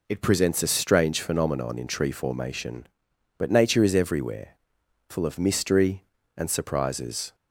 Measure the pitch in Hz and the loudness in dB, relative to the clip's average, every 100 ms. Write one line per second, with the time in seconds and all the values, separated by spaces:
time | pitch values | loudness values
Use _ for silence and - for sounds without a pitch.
0 | _ 104 - 92 90 85 82 - - 92 | _ -4 2 4 4 2 -2 -2 2 4
1 | 80 78 - 82 80 69 60 60 62 - | 4 -2 -2 0 0 -2 -6 -8 -8 -4
2 | 71 67 65 64 64 - 64 60 - _ | -4 -2 -6 -4 -6 -8 -10 -12 -16 _
3 | _ _ _ _ 85 117 117 117 104 95 | _ _ _ _ 4 4 6 6 4 4
4 | 87 80 60 53 - _ _ _ _ _ | 0 -2 -4 -8 -14 _ _ _ _ _
5 | _ - 80 80 92 - - 95 95 95 | _ -4 -4 0 0 0 2 4 4 -2
6 | _ _ _ - 82 - - 71 65 64 | _ _ _ -8 -4 -4 -2 -2 -2 -4
7 | 62 - - _ _ | -8 -10 -12 _ _